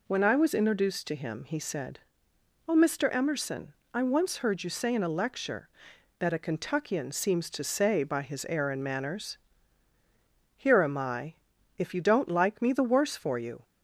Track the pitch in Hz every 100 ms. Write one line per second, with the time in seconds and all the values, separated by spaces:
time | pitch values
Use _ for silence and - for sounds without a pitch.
0 | _ 190 202 269 320 202 214 202 196 185
1 | - 151 131 110 139 156 - 151 131 139
2 | _ _ _ _ _ _ - 320 320 -
3 | 277 254 277 277 - - - _ _ 240
4 | 254 285 370 - 240 196 180 - 240 240
5 | 175 160 240 - - 110 - _ - -
6 | _ _ 175 165 - 160 - 294 294 180
7 | 131 - 202 175 165 - 143 - 202 196
8 | 143 143 139 139 - 160 143 135 135 135
9 | 139 202 - - _ _ _ _ _ _
10 | _ _ _ _ _ _ 269 233 147 143
11 | 131 120 147 - _ _ _ - 180 180
12 | 170 233 - 175 190 - 240 269 247 254
13 | 285 - 156 123 117 120 _ _